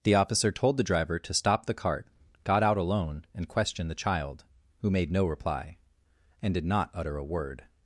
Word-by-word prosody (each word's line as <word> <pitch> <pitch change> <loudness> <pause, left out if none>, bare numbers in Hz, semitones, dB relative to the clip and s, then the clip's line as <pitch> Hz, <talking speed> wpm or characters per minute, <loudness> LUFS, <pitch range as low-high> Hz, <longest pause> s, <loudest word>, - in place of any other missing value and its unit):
The 105 -1 +6
officer 105 +2 +4
told 130 +6 +2
the 125 - +4
driver 85 -3 +1
to - - -9
stop - - +3
the - - -1
cart, - - -3 0.4
got 100 +2 +4
out 105 -1 +5
alone, 85 -5 -1
and 85 -3 -6
questioned 105 -6 -1
the 80 - -6
child, 70 0 -2 0.3
who 105 - 0
made 90 -3 +1
no 95 +1 +3
reply, 80 +1 -4 0.6
and 100 - 0
did 90 -3 -1
not 100 +2 +1
utter 80 -4 -5
a 70 - -6
word. 70 -5 -6
90 Hz, 200 wpm, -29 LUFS, 80-105 Hz, 0.6 s, The